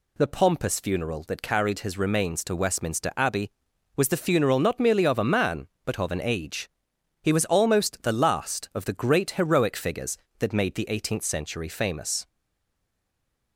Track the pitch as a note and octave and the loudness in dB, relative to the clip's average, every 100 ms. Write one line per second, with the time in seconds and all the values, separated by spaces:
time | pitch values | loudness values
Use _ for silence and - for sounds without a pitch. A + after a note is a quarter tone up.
0 | _ - C#3+ - F#3+ E3+ G#2 - G2+ F#2 | _ 0 0 4 4 4 -2 -2 -2 -2
1 | D#2+ D#2 E2+ F#2+ - A2 G#2 G2+ G#2 F2+ | -2 -6 -6 -8 -2 0 2 0 -6 -2
2 | G2 G#2 F#2 E2 - F2 F#2 - E2+ D#2+ | 0 2 0 -4 -4 -2 -2 -2 -4 -4
3 | F2+ - C3 G2+ G2+ _ _ _ _ - | -4 -2 -2 0 -4 _ _ _ _ -2
4 | C#3 E3+ - F3 C#3 C3 F#3+ - A#3+ G#3 | 0 0 2 2 4 4 2 2 2 4
5 | E3 A#2 A2 A3 D3+ E2 C2+ _ - B2 | 2 2 2 2 0 -4 -10 _ -6 -4
6 | F2+ F2 A#2 A2 D#2 - - _ _ _ | -2 -2 -2 -2 -4 -10 -12 _ _ _
7 | _ _ D#3+ D#3 D3+ F3 A3+ G#3+ - - | _ _ 2 2 4 4 4 2 0 -4
8 | A#2+ A2 D#3 E2+ - - - - F#2 G2 | -2 2 2 2 -4 -10 -8 -6 -6 -4
9 | A#2+ D#3+ G3 - E3 D#3+ A2 - F#2 D2+ | 2 2 2 -2 2 2 2 -2 -6 -6
10 | C2 - _ _ A2+ G#2 F#2+ - G#2+ G#2+ | -8 -10 _ _ 0 2 0 -2 -4 -4
11 | - G#2+ - D#2+ D2 E2+ D#2+ - G#2 D#2 | -4 -4 -2 -4 -6 -8 -10 -4 -4 -4
12 | - - - _ _ _ _ _ _ _ | -6 -6 -8 _ _ _ _ _ _ _
13 | _ _ _ _ _ | _ _ _ _ _